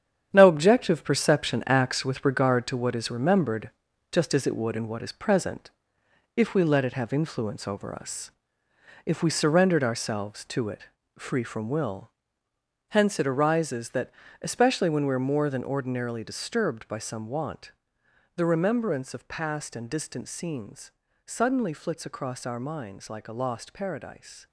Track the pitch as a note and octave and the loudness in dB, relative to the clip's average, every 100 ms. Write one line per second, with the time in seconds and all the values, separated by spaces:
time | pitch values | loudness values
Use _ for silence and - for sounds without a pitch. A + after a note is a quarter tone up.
0 | _ _ _ G3 F#3+ D3 F3 B3 - D#3 | _ _ _ 10 10 10 6 6 4 -2
1 | - C#3 - D3 - A#2 - C3 B2+ - | 0 0 4 2 2 -4 4 4 4 -2
2 | C3 C3+ C#3+ B2+ C3 B2 A#2+ B2+ B2 A#2+ | -4 0 0 2 4 4 0 -2 -2 -2
3 | A2 A#2+ C#3+ G3 B2+ A2 A#2+ _ _ _ | -6 -2 2 4 2 -2 -6 _ _ _
4 | _ F3+ D#3 C#3+ C3 G#2+ A2+ A2 A2+ A2+ | _ -2 2 0 0 -2 -2 -4 -6 -8
5 | A2 - - G3 F#2 - - _ _ _ | -10 -6 2 2 2 -8 -16 _ _ _
6 | _ _ _ - A3+ G3+ E3 C#3+ B2+ C3+ | _ _ _ 0 2 4 4 4 2 -4
7 | A2+ C#3 D#3+ - G#2+ E2+ - G2 - - | -2 -2 -2 -4 -6 -6 -8 -6 -8 -10
8 | - - - _ _ _ _ _ - - | -10 -12 -12 _ _ _ _ _ -20 -10
9 | - D#3+ E3 - D#3 D#3+ F#3+ E3 B2 A#2 | -6 0 0 2 4 6 6 4 0 -2
10 | - G#2+ G#2 - - - G#2+ - - _ | -4 -4 -6 -10 -8 -4 -4 -8 -16 _
11 | _ - - C#3 A#2 A2+ A2 D3+ B2+ G2 | _ -18 -4 -4 -4 -6 -4 -2 -2 -6
12 | - _ _ _ _ _ _ _ _ G#3+ | -12 _ _ _ _ _ _ _ _ 2
13 | G#3 - C#3 C3 D3+ D#3+ D#3 A#2+ A#2 B2+ | 2 2 0 2 2 2 0 -6 -4 -4
14 | A#2+ _ - - E3+ - B3 - F3+ D3+ | -6 _ -20 -12 -10 2 2 4 0 2
15 | C#3+ C3 C3 D3 D3 C3 - C#3 B2+ B2 | 0 0 0 0 0 -2 -4 -4 -4 -4
16 | A#2+ A#2 G#2+ - - A#3 G3 A2+ - A2 | -4 -6 -8 -10 -6 -2 -2 -4 -10 -10
17 | - A#2 A2 C#3+ C3+ E2 - _ _ _ | -8 -10 -6 -6 -6 -8 -16 _ _ _
18 | _ _ _ - E3+ D#3+ F#3 A#3+ A3 C#3 | _ _ _ -2 2 4 2 0 0 -4
19 | C3 C3+ _ - D#3+ D3+ - A#2 A#2 D#3 | -4 -12 _ -6 -4 -4 -8 -10 -6 -6
20 | - C3 - - F3 C#3 G2+ - - _ | -6 -10 -10 -8 -8 -8 -10 -16 -20 _
21 | _ _ - - A#3+ C4+ G#3 D3 - D#3 | _ _ -16 -2 0 2 -2 -4 -6 -6
22 | - - C3+ B2+ B2+ A#2+ A#2+ D#3+ G#2+ G2+ | -10 -8 -8 -6 -8 -6 -6 -8 -10 -12
23 | - A2 A2 A2+ B2+ A#2 - - G3 C#3 | -12 -12 -10 -4 -4 -4 -12 -8 -8 -8
24 | - - - - - | -12 -18 -20 -20 -20